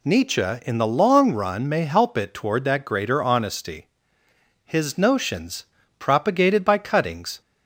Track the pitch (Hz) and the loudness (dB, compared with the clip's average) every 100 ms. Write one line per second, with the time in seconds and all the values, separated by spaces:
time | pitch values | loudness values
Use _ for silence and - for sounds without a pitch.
0 | 139 220 - - 92 120 - 117 113 123 | 2 2 2 -2 -2 -4 -4 -2 0 2
1 | 220 277 262 113 95 92 139 156 160 180 | 4 6 4 0 -4 -4 -4 -2 0 2
2 | 240 120 101 - 107 113 135 139 - 101 | 2 0 -4 -6 -4 -2 0 -4 -2 -4
3 | 107 143 127 123 104 - - 80 _ _ | 0 0 2 0 0 -8 -10 -14 _ _
4 | _ _ _ _ _ _ _ 160 151 - | _ _ _ _ _ _ _ -4 -4 0
5 | 208 269 - 90 82 - _ _ _ _ | 2 2 -2 -8 -10 -14 _ _ _ _
6 | - 143 214 180 180 208 190 208 - 202 | 0 2 2 2 2 2 2 0 2 0
7 | 87 85 87 - _ _ | 0 -8 -14 -16 _ _